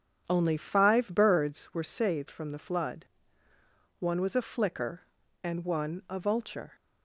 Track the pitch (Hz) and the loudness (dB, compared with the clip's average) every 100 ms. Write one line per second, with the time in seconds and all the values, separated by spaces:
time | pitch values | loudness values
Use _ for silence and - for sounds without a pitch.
0 | _ _ - 180 170 156 - 202 202 233 | _ _ -2 2 2 0 0 4 6 6
1 | 233 180 214 175 147 143 - 170 156 - | 2 4 6 6 2 -4 -8 -6 -6 -2
2 | 220 160 143 - 151 147 - 175 139 143 | -2 -2 -6 -8 -8 -8 -4 -4 -4 -6
3 | - _ _ _ _ _ _ _ _ _ | -16 _ _ _ _ _ _ _ _ _
4 | 175 175 190 247 - - 196 - 120 170 | -4 0 0 -2 -4 -2 -2 0 -6 -6
5 | _ _ _ _ 175 170 175 160 151 175 | _ _ _ _ -6 -4 -2 -2 -2 -6
6 | - 190 202 226 - - 151 _ _ _ | -8 -4 -2 -2 -4 -12 -12 _ _ _